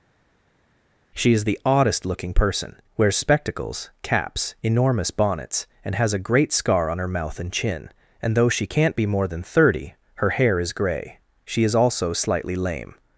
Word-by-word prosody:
"She 120 Hz, -, +4 dB
is 110 Hz, -2 st, +3 dB
the 105 Hz, -2 st, -1 dB
oddest 135 Hz, -6 st, +3 dB
looking 90 Hz, -1 st, -5 dB
person; 100 Hz, -1 st, -1 dB, 0.2 s
wears 105 Hz, -3 st, +4 dB
spectacles, 150 Hz, 0 st, 0 dB
caps, -, -, -2 dB
enormous 120 Hz, +1 st, +2 dB
bonnets, 100 Hz, -7 st, -1 dB, 0.2 s
and 95 Hz, -, -5 dB
has 115 Hz, 0 st, +1 dB
a 100 Hz, -1 st, -3 dB
great 130 Hz, +6 st, +3 dB
scar 80 Hz, -2 st, +2 dB
on 85 Hz, -, -3 dB
her 90 Hz, 0 st, -4 dB
mouth 85 Hz, -4 st, -5 dB
and 90 Hz, +1 st, -7 dB
chin; -, -, -3 dB, 0.3 s
and 115 Hz, -1 st, -2 dB
though 120 Hz, +1 st, +5 dB
she 110 Hz, -2 st, 0 dB
can't 155 Hz, +6 st, +1 dB
be 115 Hz, -2 st, 0 dB
more 100 Hz, -2 st, 0 dB
than 85 Hz, +1 st, -8 dB
thirty, 160 Hz, -, +3 dB, 0.2 s
her -, -, 0 dB
hair 115 Hz, -9 st, +2 dB
is 85 Hz, 0 st, -3 dB
gray; -, -, -4 dB, 0.3 s
she 115 Hz, -, 0 dB
is 110 Hz, +1 st, +2 dB
also 115 Hz, -8 st, +2 dB
slightly 90 Hz, +1 st, -1 dB
lame. 90 Hz, -4 st, -5 dB
105 Hz, 175 wpm, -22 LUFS, 90-120 Hz, 0.3 s, though